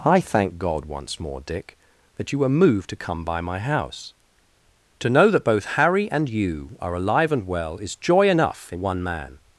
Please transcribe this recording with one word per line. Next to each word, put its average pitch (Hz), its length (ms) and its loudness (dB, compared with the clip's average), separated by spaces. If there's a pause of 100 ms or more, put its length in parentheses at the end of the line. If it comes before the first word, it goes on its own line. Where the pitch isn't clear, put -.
"I 175 160 6
thank 95 380 0
God 80 280 -4
once 71 340 -10
more, 69 220 -8
Dick, - 360 -10 (400)
that - 140 -6
you 139 80 -2
were 135 100 2
moved 139 400 4
to 104 60 -8
come 85 300 -6
by 85 160 -2
my 90 180 -4
house. 117 540 -6 (880)
To 120 100 -2
know 165 200 6
that 185 140 2
both 107 220 2 (100)
Harry 185 340 2
and 147 200 0
you 87 500 -4
are 87 140 -4
alive 117 400 2
and 110 120 -2
well 85 320 -4
is 101 180 -10
joy 196 340 4
enough - 420 0
in 87 80 -8
one 92 240 -2
man." 73 360 -6 (180)